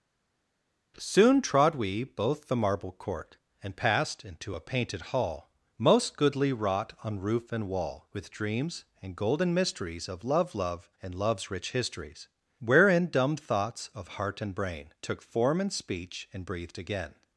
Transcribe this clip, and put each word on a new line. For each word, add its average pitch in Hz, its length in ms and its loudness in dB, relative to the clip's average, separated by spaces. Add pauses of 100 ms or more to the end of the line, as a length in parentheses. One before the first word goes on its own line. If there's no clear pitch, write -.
(960)
Soon 254 440 6
trod 151 340 4
we 110 300 -2
both 135 420 -2
the 131 80 0
marble 98 380 0
court, - 440 -8 (240)
And 98 140 -10
passed 120 480 0
into 92 320 -10
a 82 80 -6
painted 117 400 -4
hall, 92 500 -4 (280)
Most 180 380 4
goodly 139 360 2
wrought 107 400 0 (100)
on 107 180 -4
roof 113 300 0
and 110 160 -4
wall 82 460 -4
With - 180 -10
dreams, 113 540 -4 (160)
and 92 160 -10
golden 151 380 2
mysteries 92 520 -2
Of 92 160 -10
love 151 320 0
love 87 360 -4 (100)
and 92 140 -10
love's 101 360 -2
rich 92 220 -6
histories 90 560 -6 (300)
Wherein 170 500 6
dumb 139 280 2
thoughts 107 580 -4
of - 240 -12
heart 101 240 -4
and 98 120 -6
brain 87 460 -6
Took - 220 -6
form 143 400 2
and 196 100 -4
speech - 580 -8
and 92 140 -10
breathed 87 320 -8
again. 92 380 -6 (220)